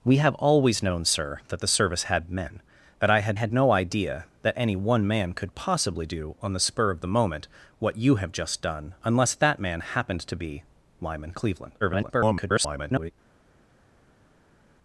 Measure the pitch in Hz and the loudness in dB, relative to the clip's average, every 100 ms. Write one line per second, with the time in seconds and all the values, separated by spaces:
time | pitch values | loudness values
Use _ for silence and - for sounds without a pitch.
0 | 123 135 151 - 143 151 131 104 95 87 | 6 6 4 2 4 6 4 2 0 0
1 | 80 - 73 73 - 90 107 - 98 85 | 0 -2 -4 -8 -10 -6 -2 2 2 2
2 | - 87 82 92 80 - _ _ _ _ | 0 0 0 -8 -8 -12 _ _ _ _
3 | 104 107 104 104 113 123 135 98 92 110 | 4 4 2 -2 0 2 4 4 2 -2
4 | 85 67 - _ 113 - 117 95 101 120 | -2 -6 -10 _ -4 0 0 0 2 2
5 | 98 110 90 90 95 - - 180 104 82 | 2 0 -2 -4 -8 -6 -2 -2 -2 -4
6 | 80 85 76 - 104 95 - - 107 85 | -6 -6 -8 -8 -6 -2 -2 0 -2 -2
7 | 90 110 107 76 - - - _ 107 107 | -2 0 0 -2 -10 -20 -20 _ -4 2
8 | 127 117 92 - 80 - 87 78 76 - | 2 2 0 -4 -6 -4 -4 -6 -10 -6
9 | 113 120 131 - 151 147 95 85 - - | 0 2 2 2 0 2 -4 -4 -4 -4
10 | - 90 - 85 82 71 - _ _ _ | -2 -6 -6 -8 -8 -10 -16 _ _ _
11 | 82 78 76 - 113 90 - _ 98 92 | -8 -8 -10 -4 -4 -4 -10 _ 0 0
12 | 113 127 110 92 101 104 73 71 73 131 | 0 2 2 2 0 0 0 -4 -2 -2
13 | 82 _ _ _ _ _ _ _ _ _ | -4 _ _ _ _ _ _ _ _ _
14 | _ _ _ _ _ _ _ _ | _ _ _ _ _ _ _ _